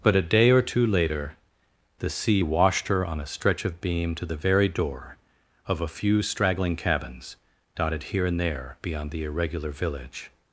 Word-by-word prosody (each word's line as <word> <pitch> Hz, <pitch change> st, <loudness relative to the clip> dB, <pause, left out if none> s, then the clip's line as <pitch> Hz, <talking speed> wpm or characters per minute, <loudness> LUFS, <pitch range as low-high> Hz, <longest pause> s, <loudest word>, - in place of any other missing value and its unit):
But 105 Hz, -3 st, +5 dB
a 95 Hz, -, +6 dB
day 110 Hz, +8 st, +6 dB
or 130 Hz, 0 st, +8 dB
two 120 Hz, -1 st, +1 dB
later 80 Hz, -7 st, 0 dB, 0.6 s
the -, -, -3 dB
sea 100 Hz, -4 st, +2 dB
washed 90 Hz, +3 st, +3 dB
her 95 Hz, -2 st, +1 dB
on 80 Hz, -2 st, -5 dB
a 75 Hz, -, -8 dB
stretch -, -, 0 dB
of 85 Hz, -2 st, -4 dB
beam 85 Hz, -2 st, -2 dB
to 90 Hz, -, -6 dB
the 80 Hz, -2 st, -5 dB
very 95 Hz, +5 st, +3 dB
door 85 Hz, -, -5 dB, 0.5 s
of 85 Hz, -, -2 dB
a 85 Hz, -, -1 dB
few 105 Hz, +6 st, +1 dB
straggling 95 Hz, -5 st, 0 dB
cabins 60 Hz, 0 st, -3 dB, 0.4 s
dotted 80 Hz, -1 st, -2 dB
here 95 Hz, +3 st, -1 dB
and 85 Hz, -1 st, -1 dB
there 75 Hz, -8 st, -4 dB
beyond 75 Hz, -3 st, -5 dB
the 80 Hz, 0 st, -5 dB
irregular 80 Hz, 0 st, -3 dB
village. 70 Hz, -4 st, -7 dB
85 Hz, 180 wpm, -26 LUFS, 75-95 Hz, 0.6 s, or